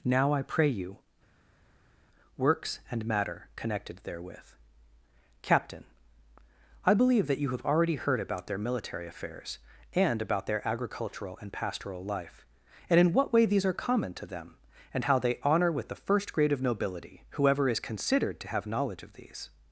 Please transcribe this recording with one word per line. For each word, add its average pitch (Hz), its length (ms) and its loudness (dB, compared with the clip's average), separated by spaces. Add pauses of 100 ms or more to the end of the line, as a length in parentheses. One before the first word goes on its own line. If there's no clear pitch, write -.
Now, 131 300 4
I 139 80 2
pray - 260 2
you, 98 300 -2 (1400)
works - 440 0 (100)
and 113 160 -4
matter 101 500 -2
connected 104 480 -6
therewith. 90 520 -10 (880)
Captain - 400 2 (1000)
I 196 120 6
believe 240 320 4
that 139 100 2
you 143 120 0
have 123 140 -4
already 165 300 2
heard 135 260 0
about 95 280 -4
their 98 100 -2
military 104 480 -4
affairs - 540 -10 (340)
and 151 260 2
about 101 280 -2
their 107 200 -2
agricultural 110 760 -6
and 104 120 -10
pastoral 95 500 -6
life, 95 400 -6 (460)
and 170 100 6
in 175 140 6
what 262 180 2
way 233 140 6
these 196 200 2
are 180 200 -2
common 143 300 -2
to - 100 -10
them, 87 300 -10 (360)
and 131 120 -2
how 131 180 2
they 123 240 0
honor 170 300 2
with 117 160 -4
the - 60 -6
first - 360 0
grade 151 220 4
of 127 80 0
nobility 101 680 -2
whoever 139 360 4
is 117 140 0
considered 113 580 -2
to - 80 -12
have 104 180 -2
knowledge 113 380 -4
of - 100 -20
these. - 360 -16 (220)